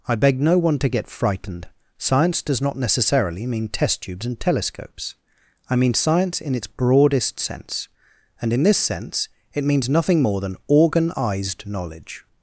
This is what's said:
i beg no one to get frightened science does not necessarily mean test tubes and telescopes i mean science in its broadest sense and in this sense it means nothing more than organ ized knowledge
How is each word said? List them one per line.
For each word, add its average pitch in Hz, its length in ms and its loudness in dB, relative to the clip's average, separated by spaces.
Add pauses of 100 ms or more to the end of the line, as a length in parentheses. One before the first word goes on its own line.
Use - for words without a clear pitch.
i 123 80 0
beg 131 260 2
no 160 160 4
one 165 220 2
to 127 100 2
get 110 180 -2
frightened 95 600 -4 (300)
science 156 440 0
does 123 200 -2
not 139 140 -2
necessarily 113 720 0
mean 113 220 -2
test - 340 -2
tubes 92 240 -10
and 120 140 -6
telescopes - 760 -4 (540)
i 127 60 0
mean 123 180 4
science 175 480 0
in 135 140 -2
its 120 120 -6
broadest 135 720 2
sense - 480 -8 (540)
and 113 100 -2
in 123 120 2
this 202 140 4
sense - 520 -4 (240)
it 147 100 -4
means 139 240 2
nothing 160 340 2
more 101 200 2
than 98 160 -6 (100)
organ 165 480 4
ized 98 520 -4
knowledge 87 560 -8 (200)